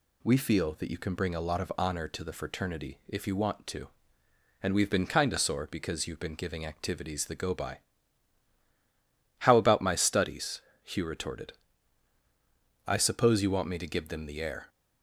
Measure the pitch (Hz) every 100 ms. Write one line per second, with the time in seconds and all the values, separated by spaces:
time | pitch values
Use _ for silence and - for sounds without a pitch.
0 | _ _ 117 135 - 101 80 76 - -
1 | 104 90 95 85 85 87 92 - 92 87
2 | 80 - 85 - 80 - 92 87 - -
3 | - 101 - 95 104 - - 78 - _
4 | _ _ _ _ _ _ 98 98 101 95
5 | 92 160 143 85 - 71 76 80 - 82
6 | - 78 82 78 87 82 80 - - 87
7 | 80 73 - 80 92 90 67 67 _ _
8 | _ _ _ _ _ _ _ _ _ _
9 | _ _ _ _ - 120 107 104 92 85
10 | - 104 92 - - - _ _ - -
11 | 82 76 - - - - _ _ _ _
12 | _ _ _ _ _ _ _ _ - 101
13 | - 113 117 110 98 95 90 87 85 90
14 | 80 80 76 73 80 67 - _ _ _